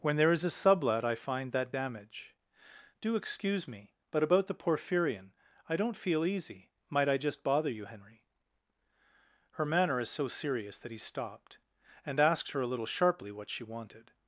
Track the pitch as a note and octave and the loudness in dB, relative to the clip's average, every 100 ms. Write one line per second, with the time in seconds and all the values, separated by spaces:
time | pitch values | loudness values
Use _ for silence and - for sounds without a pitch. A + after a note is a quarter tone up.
0 | D3+ D3 D#3 E3+ F3 - G3 F#3+ C3+ A2+ | 2 6 6 6 2 4 6 6 4 2
1 | A#2 A#2 - C3 C3 C3 B2+ C3+ C3 A2 | 0 -2 -4 -4 -2 -2 -2 -4 -4 -8
2 | G#2+ - - _ _ _ - - - _ | -14 -18 -18 _ _ _ -20 -20 -20 _
3 | A3 A3+ - - G3 G3 D3+ G#2 G#2 _ | -2 -2 -2 -4 0 0 -4 -12 -16 _
4 | _ D#3 D3+ F#3 F#3+ F#3+ - D#3 - F3+ | _ 0 6 4 4 -4 0 -2 0 0
5 | E3 G2+ F#2+ _ _ _ - E3 A3+ G#3+ | 0 -2 -10 _ _ _ -6 -2 -2 -2
6 | F#3+ D#3 E3+ G3+ - G2 - _ _ C#3+ | 0 0 0 -2 -6 -12 -20 _ _ 2
7 | C#3 C#3 D3 - C3+ C#3+ D#3 A2 G2+ A2 | 2 2 0 -2 0 0 0 -6 -10 -14
8 | G2+ A2+ _ _ _ _ _ _ _ _ | -18 -20 _ _ _ _ _ _ _ _
9 | _ _ _ _ _ - D3 E3+ F3+ B2+ | _ _ _ _ _ -4 0 2 2 0
10 | A#2 - C3+ - D3 B2 G2+ - A#2+ A2+ | -2 -4 -4 -4 -4 -4 -6 -12 -12 -10
11 | - - A2+ G#2 _ - _ _ _ - | -8 -8 -8 -12 _ -20 _ _ _ -14
12 | - C3+ D3+ E3+ - C#3 B2 B2 A2+ - | -4 4 4 4 -2 -4 -2 -2 -4 2
13 | F3+ F3 G2+ G2+ G#2 - A2 A2+ A2 A#2 | 2 2 -10 -10 -10 -10 -8 -10 -12 -16
14 | A2+ _ | -20 _